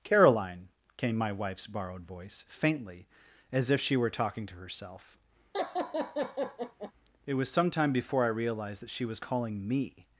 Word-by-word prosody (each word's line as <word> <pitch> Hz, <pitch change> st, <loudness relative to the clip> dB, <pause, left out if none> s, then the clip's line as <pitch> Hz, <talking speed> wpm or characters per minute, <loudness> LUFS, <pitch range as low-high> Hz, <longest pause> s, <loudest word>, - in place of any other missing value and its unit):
"Caroline," 95 Hz, -, +7 dB, 0.3 s
came 120 Hz, -3 st, 0 dB
my 110 Hz, -1 st, +1 dB
wife's 100 Hz, -2 st, -3 dB
borrowed 95 Hz, -4 st, -7 dB
voice, 90 Hz, +3 st, -9 dB
faintly, 120 Hz, -, -1 dB, 0.4 s
as 130 Hz, 0 st, +2 dB
if 140 Hz, -1 st, +5 dB
she 135 Hz, -, +3 dB
were 120 Hz, -2 st, +3 dB
talking 105 Hz, 0 st, -2 dB
to 95 Hz, -, -14 dB
herself. 95 Hz, +1 st, -9 dB, 2.1 s
It 140 Hz, -, -1 dB
was 135 Hz, -1 st, +1 dB
some 175 Hz, 0 st, +4 dB
time 150 Hz, -4 st, +3 dB
before 125 Hz, 0 st, +2 dB
I 115 Hz, -1 st, +1 dB
realized 110 Hz, -3 st, -3 dB
that 120 Hz, -, -10 dB
she 125 Hz, -, -2 dB
was 110 Hz, -1 st, -4 dB
calling 110 Hz, -6 st, -3 dB
me. 130 Hz, -3 st, -2 dB
110 Hz, 155 wpm, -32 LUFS, 100-130 Hz, 2.1 s, Caroline